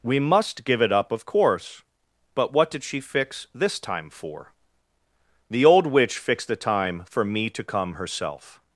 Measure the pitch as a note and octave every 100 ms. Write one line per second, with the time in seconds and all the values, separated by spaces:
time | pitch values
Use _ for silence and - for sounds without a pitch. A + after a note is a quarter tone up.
0 | A#2+ C#3 C#3+ F#3+ G#3+ - - A#2+ F3+ G3
1 | G3+ A2+ - G#3 E3 F2+ - - _ _
2 | _ _ _ - B2 C#3 D#3 D3 - C#3
3 | - C#3+ C3+ - - A#2+ G3 - - E2+
4 | D#2 - D#2+ D2+ - _ _ _ _ _
5 | _ _ _ _ _ A#2 D3 F#3 D#3+ C#3
6 | A#2+ - - A#2+ - A2+ A#2+ G#2 F#2 F2
7 | F2+ - G#2 G#2+ A2 - - G#2 F#2 E2
8 | F2+ - E2 C#2 - - _